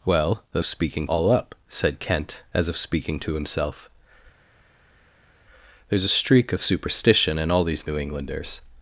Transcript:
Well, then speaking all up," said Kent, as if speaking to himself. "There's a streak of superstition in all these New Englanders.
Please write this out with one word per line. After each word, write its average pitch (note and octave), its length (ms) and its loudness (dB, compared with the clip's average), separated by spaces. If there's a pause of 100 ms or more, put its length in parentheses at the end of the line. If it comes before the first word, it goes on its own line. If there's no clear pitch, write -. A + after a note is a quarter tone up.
Well, E2 360 2 (120)
then E2+ 120 -2
speaking D#2 440 -4
all E2 240 0
up," - 240 0 (140)
said - 320 -2
Kent, - 420 -4 (100)
as E2 160 0
if E2+ 80 -6
speaking D#2 440 -2
to D#2 160 -4
himself. D2+ 520 -4 (2000)
"There's F#2+ 160 2
a - 100 2
streak - 380 4
of - 100 -2
superstition - 760 2
in D#2+ 140 0
all F2+ 140 4
these D#2+ 200 -4
New D2+ 120 -4
Englanders. C#2+ 640 -8 (200)